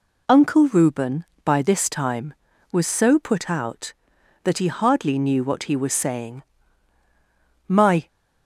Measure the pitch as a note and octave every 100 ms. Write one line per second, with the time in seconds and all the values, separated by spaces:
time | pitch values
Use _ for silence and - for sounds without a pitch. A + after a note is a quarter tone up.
0 | _ _ - C4+ C#4+ D#4 D4 F#3 E3 C#3+
1 | B2+ C#3+ - _ - C#3+ C#3 G3 - -
2 | C3 A#2+ D3 - _ _ _ F3+ D#3+ -
3 | A3 D4+ - G3 - E3 A#2 - - _
4 | _ _ _ _ F3+ - F3+ - A#3 C#4
5 | D#3 C3+ C#3 C3+ B2+ C3 - C#3 C3+ -
6 | D3 B2 A#2 B2+ _ _ _ _ _ _
7 | _ _ _ _ _ _ - F#3+ G#3 F3
8 | - _ _ _